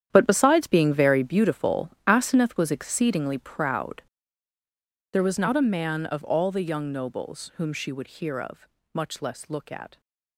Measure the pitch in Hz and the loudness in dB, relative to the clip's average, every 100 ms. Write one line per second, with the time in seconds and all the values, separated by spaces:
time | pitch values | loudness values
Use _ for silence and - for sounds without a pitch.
0 | _ 196 - 196 262 320 - 175 151 143 | _ 6 6 4 6 4 4 2 4 4
1 | 139 135 127 185 208 - - - - _ | 4 4 2 2 2 0 -2 -2 -6 _
2 | - 226 - 254 240 - 160 147 - - | 2 2 4 2 2 0 -2 -2 -4 -2
3 | 240 175 139 139 - - 147 117 64 - | 0 0 -2 -6 -8 -6 -4 -2 -6 -14
4 | _ _ _ _ _ _ _ _ _ _ | _ _ _ _ _ _ _ _ _ _
5 | _ 190 185 185 196 277 254 180 160 156 | _ -2 -2 0 -2 0 0 0 -4 -4
6 | 160 147 - 156 190 196 165 151 147 139 | -6 -8 -2 -2 -2 -4 -4 -6 -6 -6
7 | 127 104 - - - - 156 143 - 135 | -8 -8 -10 -12 -16 -8 -6 -6 -8 -10
8 | 127 - 160 127 - - _ _ _ 160 | -12 -10 -8 -8 -10 -14 _ _ _ -8
9 | 156 - 135 - - 151 - - - _ | -8 -8 -10 -10 -12 -12 -10 -16 -16 _
10 | _ _ _ | _ _ _